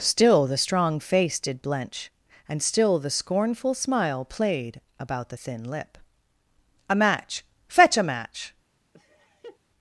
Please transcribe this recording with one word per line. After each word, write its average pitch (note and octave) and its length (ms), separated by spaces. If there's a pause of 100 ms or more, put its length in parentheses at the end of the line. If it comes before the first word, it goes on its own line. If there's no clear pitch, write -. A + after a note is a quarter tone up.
Still G3 460
the C3+ 100
strong D#3+ 420
face F#3 400
did C3 220
blench, C#3 480 (400)
and D3+ 140
still G#3 340
the C#3+ 140
scornful A#3 640
smile E3 500
played D3+ 560 (180)
about B2 300
the B2 80
thin A#2+ 280
lip. C#3 340 (880)
"A G3 80
match! G3+ 480 (240)
fetch - 300
a G3+ 60
match!" B2 500 (1300)